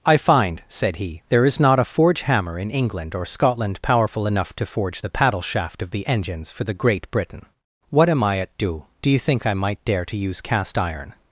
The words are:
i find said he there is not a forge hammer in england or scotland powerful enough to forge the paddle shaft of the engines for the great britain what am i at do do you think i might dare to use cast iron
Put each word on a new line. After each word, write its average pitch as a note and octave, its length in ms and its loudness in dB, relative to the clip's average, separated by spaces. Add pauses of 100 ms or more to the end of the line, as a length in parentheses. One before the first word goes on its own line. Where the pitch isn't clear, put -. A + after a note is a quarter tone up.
i D#3 140 6
find A2+ 500 2
said - 280 -2
he E2+ 340 -8
there A#2+ 160 4
is C#3 140 2
not C3+ 180 6
a B2+ 80 2
forge E3 380 2
hammer F#2 340 0
in G2+ 140 -4
england G2+ 420 -2
or F2+ 120 -4
scotland A#2 580 0
powerful A2 420 0
enough G2+ 300 -2
to A2+ 100 -4
forge F#2+ 380 -4
the G#2 100 -6
paddle A#2 320 0
shaft - 400 -6
of F2+ 80 -8
the G2+ 160 -6
engines F#2 460 -4
for - 100 -10
the G2+ 120 -4
great G2+ 360 0
britain - 360 -4 (440)
what D#3+ 180 6
am D3+ 140 2
i G2+ 160 2
at F#2 200 -6
do E2 280 -2 (160)
do C#3 80 2
you C#3 80 4
think B2+ 260 0
i G#2+ 100 2
might G2 300 -2
dare F#2 200 0
to - 120 -8
use G2 240 -4
cast - 380 -2
iron D#2+ 360 -6 (180)